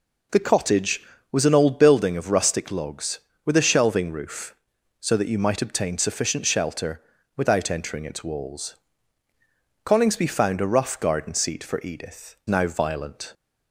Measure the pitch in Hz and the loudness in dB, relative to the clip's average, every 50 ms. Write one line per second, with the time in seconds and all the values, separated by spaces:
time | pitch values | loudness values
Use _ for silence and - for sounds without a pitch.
0 | _ _ _ _ _ _ - 202 202 - - - - - 104 98 95 - - - | _ _ _ _ _ _ 0 0 4 4 2 2 4 2 0 0 0 -2 -6 -6
1 | - - - _ _ _ - 135 131 151 151 147 147 143 127 - 151 151 143 117 | -8 -20 -20 _ _ _ -2 2 4 6 6 6 6 4 6 6 8 8 8 6
2 | 101 92 87 85 85 95 98 95 - - - 104 - - 101 90 76 73 73 - | 2 -2 -2 -4 -2 0 0 2 2 2 -2 -2 -6 -4 -6 -6 -6 -8 -10 -10
3 | - - - - _ _ _ _ _ 156 151 160 151 - - 147 120 113 101 98 | -10 -10 -10 -10 _ _ _ _ _ 2 2 2 2 4 4 4 4 4 2 0
4 | 90 85 78 76 71 - - - - - _ _ _ _ _ _ _ _ _ _ | -2 -2 -6 -8 -10 -10 -12 -14 -14 -14 _ _ _ _ _ _ _ _ _ _
5 | - - 117 101 101 - 113 101 101 101 101 - 120 113 - - 107 87 87 85 | -2 0 0 0 2 0 0 0 2 0 0 0 -4 -6 -4 -4 -4 -4 -2 -4
6 | - 107 - - 120 - - 147 - - - 107 85 78 - - - 80 80 - | -4 -4 -4 -4 -4 -4 -4 -4 -4 -2 0 0 -2 -2 -4 -6 -6 -6 -8 -10
7 | _ _ _ _ _ _ _ - 139 - 107 95 - - 90 82 82 - - 76 | _ _ _ _ _ _ _ -2 0 2 2 0 0 -2 -6 -6 -6 -8 -10 -8
8 | 78 71 - - - 82 78 73 67 67 71 73 - - - _ _ _ _ _ | -10 -10 -12 -10 -8 -8 -8 -6 -8 -10 -10 -12 -12 -14 -14 _ _ _ _ _
9 | _ _ _ _ _ _ _ _ _ _ _ _ _ _ _ _ _ - 208 220 | _ _ _ _ _ _ _ _ _ _ _ _ _ _ _ _ _ 2 4 4
10 | 240 226 208 - 180 151 - - 113 95 95 92 98 98 107 131 127 - - - | 4 2 2 0 -2 -2 0 0 0 0 2 -2 -2 2 2 0 0 0 -8 -4
11 | - 85 78 78 73 - 80 - - - 80 - - - - - - 92 82 71 | -2 0 0 -2 -4 -6 -6 -4 -4 -4 -6 -10 -8 -6 -6 -6 -6 -8 -10 -10
12 | - 95 - - - - _ _ _ - 101 92 90 87 82 - 80 78 80 71 | -14 -16 -18 -20 -20 -20 _ _ _ 0 2 2 2 0 0 -2 -2 -2 -2 -6
13 | 73 73 67 _ - - - _ _ _ _ _ _ _ | -8 -12 -12 _ -18 -18 -18 _ _ _ _ _ _ _